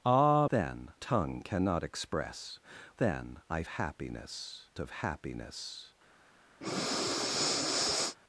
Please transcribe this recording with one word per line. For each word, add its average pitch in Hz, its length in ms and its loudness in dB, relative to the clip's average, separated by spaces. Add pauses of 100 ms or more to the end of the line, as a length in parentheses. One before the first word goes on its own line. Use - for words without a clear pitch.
Ah, 147 440 8
then 65 460 0
tongue 67 480 0
cannot 90 420 2
express - 720 -6 (380)
Then 64 440 -2 (100)
I 82 180 0
happiness - 1120 -8
of 69 140 -6
happiness! - 1000 -8 (2250)